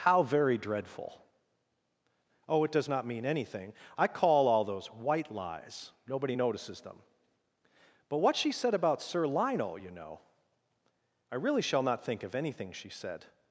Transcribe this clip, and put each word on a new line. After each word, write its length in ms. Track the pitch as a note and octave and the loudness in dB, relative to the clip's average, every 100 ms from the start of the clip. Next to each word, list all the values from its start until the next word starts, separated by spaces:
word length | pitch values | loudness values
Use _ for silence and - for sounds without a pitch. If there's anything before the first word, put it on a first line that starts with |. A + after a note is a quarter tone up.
"How 220 | F3+ F#3 | 6 6
very 340 | C3 D3 C#3 A#2 | 6 4 4 2
dreadful!" 640 | G#2 G#2 F#2+ - - - _ _ _ _ _ _ _ _ _ _ _ _ - | 0 -4 -4 -12 -12 -16 _ _ _ _ _ _ _ _ _ _ _ _ 0
"Oh; 140 | D#3 | 2
it 80 | D3+ | 2
does 180 | D3+ C#3+ | 0 0
not 160 | C3 | -2
mean 180 | A#2+ A#2 | -2 -4
anything. 500 | B2+ D#3 A2 G#2 F#2+ - - - | -2 -2 -4 -8 -12 -16 -14 0
I 80 | G3+ | 0
call 400 | - F3+ D3 C3 | 2 4 6 6
all 160 | A2+ | 4
those 240 | G#2 G2 - | 2 -4 -8
white 420 | A2+ A#2+ D#3 D3+ | -6 -2 -2 -4
lies. 640 | G#2+ F2+ D#2+ - - - _ - | -6 -6 -8 -12 -16 -18 _ -8
Nobody 280 | C3+ C3+ | -4 -2
notices 460 | B2 B2 G2+ - F#2 | 2 2 0 -8 -14
them. 240 | F#2+ F#2+ _ _ _ _ _ _ _ _ _ _ _ | -16 -18 _ _ _ _ _ _ _ _ _ _ _
But 120 | D3 | 4
what 180 | G#3+ D#4 | 4 4
she 120 | D4+ | -2
said 240 | - B3 | 0 0
about 280 | G3+ E3+ C#3 | 2 2 0
Sir 260 | - F3 D#3 | -2 0 0
Lionel, 500 | D3 B3+ A#3 G2+ | 2 0 0 -4
you 160 | E2+ F#2 | -6 -12
know" 300 | F2 D#2 D#2 _ _ _ _ _ _ _ _ _ _ _ | -14 -14 -14 _ _ _ _ _ _ _ _ _ _ _
"I 60 | B2 | -4
really 260 | A3+ C#4+ | 0 0
shall 180 | - C#3+ | 2 0
not 240 | C3 A#2+ | 2 -2
think 180 | - A2 | -4 -6
of 120 | G2 | -6
anything 380 | B2+ D#3 A#2+ F#2+ | -4 -6 -6 -10
she 180 | - G2 | -12 -14
said." 340 | - G2 E2 - _ _ | -12 -10 -12 -14 _ _